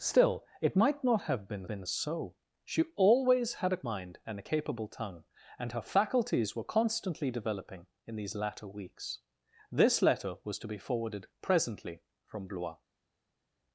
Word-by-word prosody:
Still, - - +5 0.2
it - - +2
might 275 +9 +4
not 240 -4 +4
have 105 -6 -1
been 95 -3 -7
been 100 -1 -6
so; 155 - -2 0.3
she 325 0 0
always 240 +2 +5
had 185 0 +2
a 185 -5 -2
mind 95 -6 -5
and 110 -3 -6
a - - -15
capable 150 -8 -2
tongue, 100 -7 -8 0.3
and 120 -1 -5
her 120 - -2
faculties 205 - +2
were 115 - -5
constantly 215 - +1
developing 100 -6 -5 0.2
in 115 - -8
these 105 0 -5
latter 105 0 -4
weeks. 100 -2 -8 0.5
This - - +5
letter 95 -2 +3
was 105 -1 -4
to - - -9
be 105 -1 -5
forwarded 115 -3 -3 0.2
presently 115 - 0 0.2
from 100 -3 -9
Blois. 90 -4 -6
115 Hz, 155 wpm, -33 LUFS, -, 0.5 s, Still